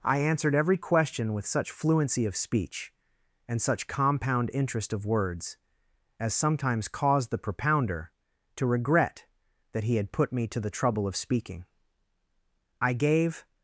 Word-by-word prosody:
I 130 - +3
answered 150 0 +2
every 170 +6 +4
question 150 -10 +1
with 105 -1 -4
such - - -1
fluency 150 -7 +1
of 100 -3 -4
speech, - - -3 0.5
and 115 -1 -2
such - - 0
compound 135 -4 +1
interest 120 -6 -2
of 105 -1 -4
words, 95 -6 -2 0.6
as 115 -2 -1
sometimes 135 -8 +1
caused 140 +3 +2
the - - -2
propounder 105 - -1 0.4
to 130 - -1
regret 125 +7 +2 0.5
that 110 -1 -3
he 120 +1 +1
had 100 -2 -2
put 150 -4 +1
me 120 -3 -2
to 120 - -5
the 105 -1 -4
trouble 105 -3 0
of 95 - -6
speaking. 95 -8 -3 1.1
I 125 0 +2
gave 160 +5 +2
125 Hz, 150 wpm, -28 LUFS, 110-145 Hz, 1.1 s, every